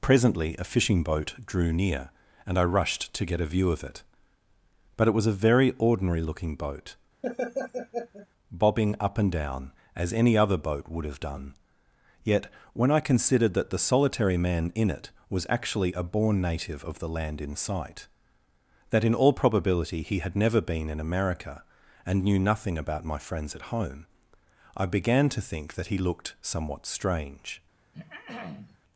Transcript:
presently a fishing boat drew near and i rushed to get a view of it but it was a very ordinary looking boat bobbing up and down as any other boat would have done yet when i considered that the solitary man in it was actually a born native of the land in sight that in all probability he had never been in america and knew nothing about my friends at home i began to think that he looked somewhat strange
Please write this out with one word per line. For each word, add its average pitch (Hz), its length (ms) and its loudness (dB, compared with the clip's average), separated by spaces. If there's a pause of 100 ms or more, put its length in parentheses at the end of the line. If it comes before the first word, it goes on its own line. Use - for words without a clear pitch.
presently 117 560 4
a 90 60 -6
fishing 92 400 2
boat 78 320 -2 (100)
drew 85 260 0
near 82 380 0 (380)
and 90 100 0
i 90 60 4
rushed 90 520 0
to - 100 -2
get 82 160 -2
a 85 40 0
view 90 240 2
of 80 140 -2
it - 200 -14 (920)
but 110 140 4
it 107 40 4
was 104 140 2
a 101 180 0
very 127 320 6
ordinary 95 440 2
looking 80 340 -4
boat 71 400 -10 (1600)
bobbing 104 480 2
up 101 200 -2
and 101 120 2
down 67 400 -6 (240)
as 87 200 -4
any 117 200 4
other 104 220 4
boat 76 320 -4
would 82 160 -6
have 71 140 -8
done 69 340 -8 (720)
yet 104 240 2 (260)
when 123 180 2
i 151 100 4
considered 117 520 4
that 92 160 0
the - 80 -2
solitary 120 600 2
man 85 340 0
in 110 160 2
it - 220 -6 (180)
was 92 180 -2
actually 101 460 -2
a 90 100 -4
born 107 380 2
native 82 440 -4
of 82 120 -8
the 82 120 -8
land 80 300 -6
in 73 160 -6
sight - 520 -8 (840)
that 113 160 4
in 113 80 4
all 131 200 6
probability 90 680 2
he 90 200 -2
had 87 140 -6
never 110 240 4
been 80 300 -2
in 78 100 -6
america 82 640 -4 (400)
and 95 200 0
knew 98 160 4
nothing 95 400 0
about 76 260 -6
my 76 140 -4
friends 76 360 -8
at - 140 -16
home 80 380 -6 (680)
i 95 120 -2
began 117 420 2
to 110 120 -4
think 78 340 -10
that 87 180 -6
he 95 60 0
looked 90 420 -2
somewhat 76 460 -6
strange 76 760 -6 (1300)